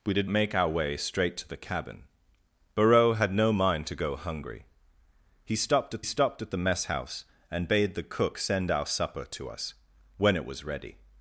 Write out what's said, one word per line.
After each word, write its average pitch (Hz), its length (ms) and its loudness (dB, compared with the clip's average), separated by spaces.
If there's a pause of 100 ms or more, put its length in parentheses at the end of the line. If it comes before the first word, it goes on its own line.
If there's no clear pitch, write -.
We 101 80 2
did 98 160 0
make 104 240 2
our 90 160 2
way 78 280 0
straight - 400 -2
to - 100 -12
the 78 100 -10
cabin. 62 460 -8 (720)
Barreau 117 380 6
had 107 200 0
no 110 180 4
mind 95 360 2
to 85 80 -8
go 76 200 -2
hungry. 67 500 -8 (800)
He 110 120 -4
stopped - 380 0
at 113 100 -10
stopped - 380 0
at 107 100 -8
the 98 60 -2
mess 90 280 0
house 69 400 -6 (260)
and 87 160 -2
bade 104 280 2
the 85 80 -4
cook - 360 -2
send 92 340 -2
our 73 140 0
supper 73 400 -4
to 67 240 -10
us, - 240 -10 (440)
when 98 180 4
it 76 100 -2
was 67 200 -10
ready. 69 320 -8 (240)